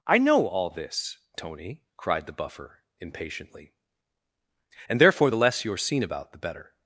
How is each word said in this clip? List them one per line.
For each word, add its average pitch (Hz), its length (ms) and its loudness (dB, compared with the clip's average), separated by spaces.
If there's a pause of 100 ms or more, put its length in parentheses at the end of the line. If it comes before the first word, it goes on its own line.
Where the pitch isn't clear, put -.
"I 180 100 6
know 262 300 4
all 90 240 -2
this, - 480 -8 (180)
Tony," 82 460 -12 (120)
cried 80 300 -2
the 78 80 -12
Buffer, - 480 -12 (180)
impatiently; 80 760 -14 (1120)
"and 117 100 -2
therefore 151 320 6
the 113 80 2
less 120 280 2
you're 104 120 -4
seen 135 280 -2
about, 73 300 -8
the 82 60 -20
better. 82 360 -10 (100)